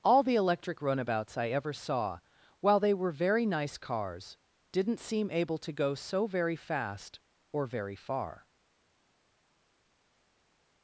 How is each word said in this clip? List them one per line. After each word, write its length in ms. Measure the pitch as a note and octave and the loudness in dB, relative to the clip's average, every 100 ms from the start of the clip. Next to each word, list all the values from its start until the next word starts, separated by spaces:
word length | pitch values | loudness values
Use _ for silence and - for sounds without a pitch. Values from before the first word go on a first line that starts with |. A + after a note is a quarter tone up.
All 200 | F#3 C4 | 8 6
the 120 | C4 | 6
electric 460 | A#3 F#3 F3 - D#3+ | 4 4 0 -4 -2
runabouts 560 | C#3 C3+ A#2+ A2 A2 - | 0 0 0 0 -2 -2
I 120 | A#2 | 0
ever 240 | C3+ D3+ | 0 -2
saw, 460 | C#3 - C3 G#2 E2+ _ _ - _ | -8 -2 0 -2 -4 _ _ -20 _
while 200 | G3 G#3 | 4 4
they 140 | G#3 | 4
were 180 | G3 F3+ | 2 0
very 340 | C#3+ F3+ A3 | 0 2 2
nice 320 | A3+ D#3+ D3 - | 2 0 -2 -6
cars, 600 | - A#2 G2 F2 - - _ _ _ | -4 -4 -4 -8 -14 -20 _ _ _
didn't 280 | F3+ G3 A#3 | -2 0 -2
seem 300 | - A3 G#3 | -2 -2 0
able 280 | E3+ E3+ D#3+ | 0 0 -2
to 120 | - | -4
go 240 | D3+ C#3 | 0 0
so 300 | C#3 - F#3+ | 0 -4 -2
very 300 | G#3+ F#3 E3+ | 0 0 0
fast, 640 | E3 - D3+ A2 G2+ - - _ _ _ | -2 -4 -4 -2 -6 -14 -20 _ _ _
or 140 | D3 | -4
very 300 | C3 A#2 G2+ | -2 -4 -4
far." 520 | G2 - C3+ F2+ - _ _ _ _ _ _ _ _ _ _ _ _ _ _ _ _ _ _ _ _ _ _ _ _ | -8 -4 -4 -4 -8 _ _ _ _ _ _ _ _ _ _ _ _ _ _ _ _ _ _ _ _ _ _ _ _